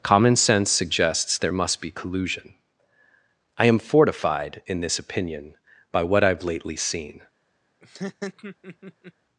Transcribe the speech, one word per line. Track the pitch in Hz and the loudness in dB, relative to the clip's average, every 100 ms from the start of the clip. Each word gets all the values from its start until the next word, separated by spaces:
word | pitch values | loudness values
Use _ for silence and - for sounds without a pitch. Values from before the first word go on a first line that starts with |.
Common | - 101 120 | 4 6 6
sense | 120 - 104 101 | 4 4 2 2
suggests | - 87 - 85 - - - | -2 -2 0 0 0 -4 -4
there | 85 | -2
must | 92 87 - | -2 -2 -4
be | 85 | -8
collusion. | - 92 92 90 - - _ _ _ _ _ _ _ _ _ _ - | -10 -6 -4 -4 -8 -12 _ _ _ _ _ _ _ _ _ _ 2
I | 117 | 4
am | 117 | 4
fortified | - 151 135 - 85 73 73 - - | 4 4 4 2 -2 -2 -6 -12 -8
in | 90 | -6
this | 85 - | -4 -6
opinion | - - 87 78 73 _ _ _ _ | -6 -6 -6 -8 -14 _ _ _ _
by | 92 | -2
what | 87 101 | 2 4
I've | 101 87 | 4 2
lately | 87 82 - 78 | -4 -6 -8 -8
seen. | - 87 73 - _ _ _ _ _ _ _ - 190 _ 196 _ 208 185 190 - 190 _ 180 _ _ | -6 -6 -10 -16 _ _ _ _ _ _ _ -14 -14 _ -14 _ -20 -18 -20 -20 -20 _ -20 _ _